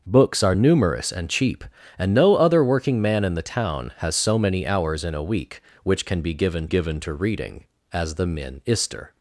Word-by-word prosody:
Books 135 +1 +5
are 95 -3 +3
numerous 135 - +3
and 85 -2 -7
cheap - - -1 0.3
and 95 +2 0
no 195 - +7
other 165 -1 +5
working 130 -2 +1
man 105 -1 +1
in 95 -3 -1
the 80 - -4
town - - -5
has - - -3
so 110 +1 +3
many 95 -3 0
hours 80 -5 -2
in 85 -2 -5
a 75 - -5
week - - -5 0.2
which 95 0 0
can 90 -4 -3
be 85 0 -4
given 85 -1 -2
given 80 -3 -2
to 85 0 -7
reading 100 +7 -5 0.3
as 85 -2 -4
the 90 +3 -2
min 70 -5 -7
ister. 115 -4 -2
95 Hz, 200 wpm, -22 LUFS, 80-110 Hz, 0.3 s, no